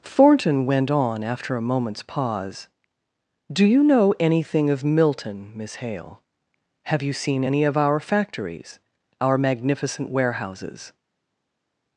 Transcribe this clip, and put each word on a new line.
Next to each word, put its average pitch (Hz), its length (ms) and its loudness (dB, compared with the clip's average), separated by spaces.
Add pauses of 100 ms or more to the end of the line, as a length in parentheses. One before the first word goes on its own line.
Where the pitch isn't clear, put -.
Thornton 262 600 4
went 135 260 2
on 120 320 0
after 120 320 -4
a 117 60 -4
moment's 120 420 -4
pause: 107 640 -6 (840)
"Do 196 120 4
you 247 180 4
know 233 360 4
anything 160 520 2
of 135 120 -2
Milton, 131 720 0
Miss 110 200 -12
Hale? - 480 -10 (600)
Have 143 180 -2
you 139 100 -2
seen 131 320 -2
any 139 220 0
of 147 120 0
our 147 220 2
factories? 127 800 -6 (420)
our 131 160 2
magnificent 135 720 -2
warehouses?" 120 840 -6 (1040)